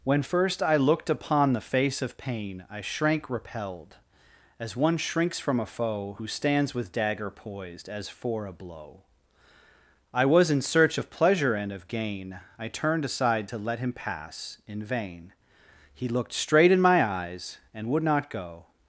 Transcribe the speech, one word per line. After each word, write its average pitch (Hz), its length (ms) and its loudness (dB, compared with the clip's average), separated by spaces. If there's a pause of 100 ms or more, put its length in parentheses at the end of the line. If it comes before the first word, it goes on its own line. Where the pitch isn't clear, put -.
When 139 200 2
first 180 420 0
I 160 140 4
looked 143 320 4
upon 143 420 2
the 117 80 2
face 131 420 0
of - 160 -6
Pain 104 540 -6
I 104 80 -8
shrank 156 500 -2
repelled, 98 680 -6 (600)
as 113 200 -8
one 160 180 2
shrinks 165 440 -2
from 127 200 0
a 110 60 -2
foe 104 540 -4
Who 110 80 -8
stands 143 480 0
with 117 180 -4
dagger 107 380 -2
poised, 95 580 -12
as 104 180 -8
for 110 380 -6
a 95 80 -10
blow. 80 520 -16 (1080)
I 127 140 4
was 160 240 6
in 139 100 4
search - 380 4
of - 100 -6
Pleasure 156 460 2
and 101 180 -4
of 92 140 -12
Gain; 98 520 -6 (200)
I 110 100 -6
turned 156 380 -2
aside 113 420 0
to 117 100 -8
let 110 220 -4
him 123 140 -4
pass: - 640 -10 (100)
in 107 160 -8
vain; 98 480 -6 (600)
He 123 160 -6
looked 120 240 -2
straight 170 400 6
in 185 80 6
my 180 200 6
eyes 90 580 -4 (140)
and 110 140 -6
would 151 160 0
not 147 260 0
go. 85 360 -10 (240)